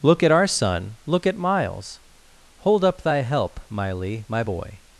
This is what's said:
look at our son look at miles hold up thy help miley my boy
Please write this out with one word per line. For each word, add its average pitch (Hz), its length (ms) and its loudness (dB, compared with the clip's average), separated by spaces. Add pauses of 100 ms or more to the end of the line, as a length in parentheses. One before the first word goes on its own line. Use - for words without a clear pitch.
look 165 200 6
at 160 80 6
our 175 160 4
son 98 480 -2 (100)
look 175 220 -2
at 190 100 -2
miles 165 600 -4 (600)
hold 202 240 2
up 185 200 0
thy 151 180 0
help 120 380 -2 (100)
miley 98 580 -6
my 113 160 -4
boy 104 400 -6 (200)